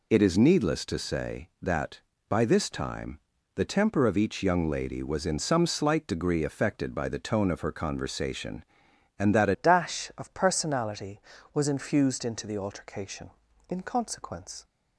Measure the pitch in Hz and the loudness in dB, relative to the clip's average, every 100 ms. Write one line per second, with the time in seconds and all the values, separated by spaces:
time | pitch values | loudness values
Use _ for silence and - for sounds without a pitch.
0 | _ 110 101 90 135 185 92 64 - 76 | _ 6 6 8 8 6 4 0 -4 -6
1 | - 67 60 60 80 _ - 82 67 - | -4 -4 -4 -8 -14 _ -2 -2 -2 -10
2 | _ _ _ 104 117 196 - - 65 57 | _ _ _ 0 4 2 0 -6 -6 -6
3 | 58 69 _ _ _ - 92 - 214 180 | -10 -12 _ _ _ -4 0 2 2 2
4 | 120 90 107 - 98 90 80 69 65 64 | 2 2 0 0 0 2 0 -2 -4 -6
5 | 65 78 82 76 - 165 170 - 147 160 | -4 -2 -2 -2 0 2 2 0 0 0
6 | - 87 87 85 73 - 107 - 69 62 | -2 -2 0 0 -2 0 -2 -2 -6 -4
7 | 67 71 - 110 98 78 80 - 80 69 | -4 -6 -2 0 2 0 -4 -4 -4 -2
8 | 65 - 69 64 60 53 - _ _ _ | -4 -4 -6 -6 -10 -10 -14 _ _ _
9 | _ _ 101 104 101 92 165 180 156 - | _ _ 2 4 4 4 4 4 2 -8
10 | - - - - 190 - 160 135 107 101 | -10 -14 -14 0 0 0 -2 -2 -4 -6
11 | 98 104 - - - 147 143 139 - 147 | -12 -14 -20 -20 -6 -2 0 -2 0 4
12 | 135 123 123 110 104 104 98 - - - | 4 2 -4 -6 -6 -4 -4 -8 -12 -10
13 | 98 - 90 _ _ _ _ 180 - 247 | -10 -12 -16 _ _ _ _ -8 -2 -4
14 | 226 - - 85 - - _ _ _ | -4 -10 -10 -12 -12 -18 _ _ _